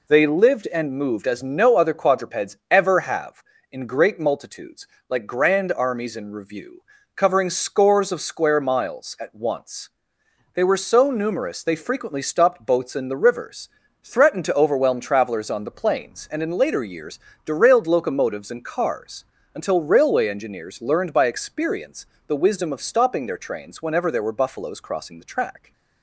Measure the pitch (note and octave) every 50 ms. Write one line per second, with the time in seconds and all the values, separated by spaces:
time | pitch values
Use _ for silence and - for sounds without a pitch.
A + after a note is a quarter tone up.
0 | _ _ D3 D3+ D3+ D3 D3+ F3 G#3+ B3+ C#4 A3 - - F3 E3 D#3 C#3+ C3 C3+
1 | C#3+ C3+ A#2 G#2 - B2+ B2 B2 C3 C3 C#3 E3 G#3+ B3+ A#3 F#3 D#3+ D#3+ D3+ -
2 | - D3+ C3 B2+ A#2+ - - A2 G#2 G2 - _ _ _ E3 G3 F3 F#3+ F#3+ E3+
3 | - C3+ A#2+ F2 C#2+ - _ _ _ _ _ _ _ _ - C3 B2+ A2 B2+ C3+
4 | E3+ G#3 G3+ F#3 D#3 D3 C#3+ C#3+ - G#2 - - E2 - - - - _ _ _
5 | _ _ B2+ B2 G#2 G#2 A#2+ B2 C#3+ E3+ F#3+ G3 F#3+ F3+ F3 - B2+ B2+ B2 A#2+
6 | A#2+ A#2+ A2 A2 G#2 G#2 G#2 G#2 G2 G#2 G#2 G2+ - A#1+ A#1+ - _ _ _ _
7 | _ _ _ - G3 F#3 F#3 F#3+ F#3 F3+ E3+ - - - _ - G3+ G3+ G3+ G3+
8 | G3 F#3+ F#3 D3+ - - - - D#3+ D3+ D3+ D3+ C#3 C3 C3 B2+ G#2+ F2 D2+ A#1+
9 | - - - - A#2 - _ G#2 A2 A2+ G2 D2+ _ - - - - _ _ _
10 | _ _ _ _ _ _ _ _ _ _ _ F3+ F#3 F#3 G3 F#3+ - - A3+ A#3+
11 | C4+ C#4+ C4 G#3+ G3+ G#3+ G3 C3+ G2+ F2 E2+ - - E3 E3 D#3 - - B3+ C4+
12 | - G#3+ D3 C#3 C3+ - - - E3+ F3 - - A2 - B2+ B2+ B2 - - C#3+
13 | C3 B2+ C3+ C#3 F#3 A#3+ F#3+ G#2 D#2 - - - - _ _ _ _ _ _ _
14 | _ - - A3+ C#4 D#4 A3+ F#3+ - - D3 C#3+ D3+ D3 D3 C3 C3+ C3 B2+ B2
15 | A#2+ - C#3+ C3 B2+ B2 A#2 A2 G#2+ - A#2 G#2+ G#2+ A2 _ - - A3 D#3+ F#2
16 | - - - - - - D3+ D#3 D#3+ D#3+ E3+ F#3+ C4 D#4 B3+ D#3 A#2 G2 F2+ E2
17 | D2+ D#2+ - _ _ - _ _ _ - D#3 D#3 G#3+ B3+ C4 A#3 E3+ D#3+ E3+ E3+
18 | E3 D#3+ C3+ C#3 C3 A2+ G2+ G#2 G2+ - A#2 A#2+ A#2+ - - - A#3 C#3 D#2 -
19 | - - - - _ _ _ _ _ _ _ D3 - G3 F#3 F3 D#3 D3 F#3 B3+
20 | D4+ D4 F3+ C3 A2+ G#2 G2+ G2+ A2 G#2+ G2+ F2+ D#2+ F#2 G2 - A#2 B2 D3+ F3
21 | F#3 E3 C#3 D3+ C3+ B2 A#2 - - - _ - D#4+ D#4+ F3+ F2+ D2+ D2 _ -
22 | - _ _ _ _ _ D3+ C#3 D#3+ G3+ G#3+ F3+ F#3 D#3+ C#3 C3 - - - A#3
23 | B3 B3+ - D#3+ B2+ G#2 F#2 - - - F#2+ D#2+ C#2+ D#2+ F2+ - - D#3+ D#3 E3+
24 | F3 E3+ B2 A#2 G#2 A2 A2 A2+ C3 C3 - G#2+ F2 D#2 F2+ - - - F2 D#2
25 | - - E2+ E2 E2+ - - - - - - - _ _ _ _ _ _ _ _